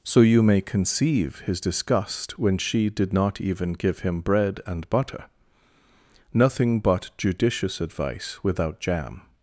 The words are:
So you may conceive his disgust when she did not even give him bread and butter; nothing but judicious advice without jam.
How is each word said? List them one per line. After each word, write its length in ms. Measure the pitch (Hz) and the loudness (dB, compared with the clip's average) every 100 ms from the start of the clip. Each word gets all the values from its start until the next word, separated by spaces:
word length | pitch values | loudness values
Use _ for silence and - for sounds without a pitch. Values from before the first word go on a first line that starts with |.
So 180 | - 127 | 4 6
you 200 | 113 117 | 8 8
may 200 | 110 98 | 6 4
conceive 800 | - 101 92 - 156 139 73 - | 2 -2 -2 0 0 0 -2 -6
his 200 | - 90 | -6 -4
disgust 800 | 92 - - 117 92 - - - | -2 -4 0 0 0 -10 -12 -2
when 180 | 107 92 | 0 0
she 320 | - 117 107 | 0 0 0
did 240 | 104 95 | 0 0
not 280 | 95 98 - | 2 0 -2
even 320 | 98 90 90 | -4 -2 -4
give 260 | 85 95 85 | -2 -2 -2
him 220 | 95 85 | -4 -2
bread 400 | 85 101 101 - | 0 2 0 -4
and 240 | - 85 80 | -8 -10 -2
butter; 360 | 117 135 - - _ _ _ _ _ _ _ _ _ _ | -2 -2 -10 -16 _ _ _ _ _ _ _ _ _ _
nothing 460 | 113 131 - 120 113 | 2 2 2 0 2
but 320 | 104 92 - - | 2 0 -2 -4
judicious 640 | 101 90 117 - 95 - | -2 2 0 0 -6 -4
advice 600 | 82 - 71 60 - - | -8 -4 -6 -6 -12 -4
without 380 | 98 90 80 - | -4 0 -2 -2
jam. 500 | - 87 62 57 - _ | -2 -2 -4 -14 -20 _